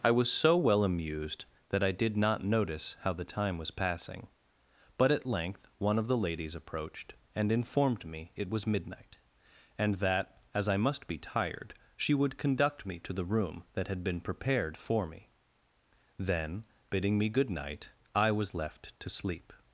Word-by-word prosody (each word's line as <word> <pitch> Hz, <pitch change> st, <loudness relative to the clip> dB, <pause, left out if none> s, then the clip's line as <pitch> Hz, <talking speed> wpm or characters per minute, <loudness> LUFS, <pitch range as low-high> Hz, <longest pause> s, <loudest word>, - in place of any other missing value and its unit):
I 115 Hz, -, +8 dB
was 120 Hz, +1 st, +5 dB
so 165 Hz, +2 st, +7 dB
well 105 Hz, -12 st, +6 dB
amused 80 Hz, -5 st, -2 dB, 0.2 s
that 100 Hz, 0 st, +2 dB
I 95 Hz, -, +5 dB
did 105 Hz, +3 st, 0 dB
not 105 Hz, -1 st, +3 dB
notice 100 Hz, -7 st, 0 dB
how -, -, 0 dB
the -, -, -6 dB
time 100 Hz, -4 st, -2 dB
was 80 Hz, 0 st, -4 dB
passing, 90 Hz, -4 st, -3 dB, 0.7 s
but 130 Hz, +3 st, +7 dB
at 145 Hz, -3 st, +2 dB
length 95 Hz, -5 st, -3 dB
one 105 Hz, +1 st, +3 dB
of 110 Hz, -, -1 dB
the 130 Hz, 0 st, +3 dB
ladies 85 Hz, -6 st, -2 dB
approached 80 Hz, -, -8 dB, 0.2 s
and 105 Hz, 0 st, +2 dB
informed 120 Hz, +1 st, +2 dB
me 80 Hz, +1 st, -10 dB
it 100 Hz, -3 st, -4 dB
was 110 Hz, -1 st, -2 dB
midnight, 105 Hz, -3 st, -3 dB, 0.6 s
and 105 Hz, -1 st, +2 dB
that, 95 Hz, 0 st, 0 dB
as 105 Hz, 0 st, +1 dB
I 100 Hz, -, +4 dB
must 135 Hz, +7 st, +1 dB
be 85 Hz, -3 st, -5 dB
tired, -, -, -3 dB, 0.2 s
she 150 Hz, -, +3 dB
would 140 Hz, -1 st, +1 dB
conduct 145 Hz, 0 st, +2 dB
me 95 Hz, -3 st, -6 dB
to 95 Hz, -, -7 dB
the 90 Hz, -1 st, -2 dB
room 100 Hz, -2 st, -1 dB
that -, -, -2 dB
had 95 Hz, -2 st, -3 dB
been 90 Hz, -2 st, -2 dB
prepared 95 Hz, -3 st, -1 dB
for 110 Hz, -4 st, 0 dB
me. 80 Hz, 0 st, -15 dB, 0.8 s
Then, 90 Hz, +1 st, -2 dB, 0.3 s
bidding 100 Hz, +2 st, +2 dB
me 105 Hz, +1 st, +3 dB
good 130 Hz, +2 st, +2 dB
night, 75 Hz, -4 st, -6 dB, 0.3 s
I 110 Hz, +1 st, +6 dB
was 105 Hz, -2 st, 0 dB
left 80 Hz, -3 st, -7 dB
to -, -, -6 dB
sleep. -, -, -4 dB
100 Hz, 180 wpm, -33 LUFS, 90-115 Hz, 0.8 s, I